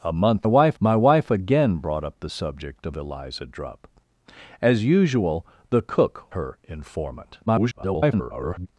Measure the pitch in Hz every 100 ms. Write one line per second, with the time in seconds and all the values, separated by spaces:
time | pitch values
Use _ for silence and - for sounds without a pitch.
0 | 85 80 107 110 110 127 156 - 110 110
1 | 127 156 - 107 92 139 139 82 78 76
2 | 73 _ 78 - 80 71 71 - 85 73
3 | 71 69 67 - 64 69 69 60 - _
4 | _ _ _ - - - 120 117 117 185
5 | 180 127 87 80 - _ _ 120 - -
6 | 135 - _ 95 65 - - 78 71 -
7 | 73 64 - - - 110 117 - 98 85
8 | 147 110 - - 78 87 90